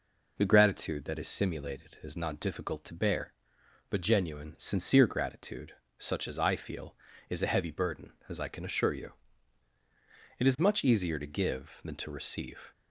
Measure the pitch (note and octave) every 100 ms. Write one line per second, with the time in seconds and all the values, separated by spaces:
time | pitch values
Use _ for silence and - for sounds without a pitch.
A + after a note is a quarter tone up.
0 | _ _ _ - G2 G#2 G#2 F#2 - D2+
1 | D2+ D#2 - - G2 D#2 C#2 C2+ - -
2 | D#2 D#2+ E2 D2+ G2 - D2+ D#2 - E2+
3 | G#2+ D#2 - _ _ _ _ _ _ G2
4 | F2 G#2+ E2+ D2 D2+ - - G2 - C3+
5 | A#2+ - C#2 - - - D#2 - _ _
6 | - F2+ - D2+ E2+ F#2+ - D#2+ - _
7 | - - _ F2 F#2 A2 E2+ - F2+ D#2
8 | D2+ - - D#2+ D2+ - F#2 - A2 C#2
9 | - - _ _ _ _ _ _ _ _
10 | _ - - - C3 C3 F#3 - C3+ A2
11 | F2+ D#2 D2 D2+ F#2 C2+ C#2 - D#2+ D2
12 | - C#2+ - - C2 - - _ _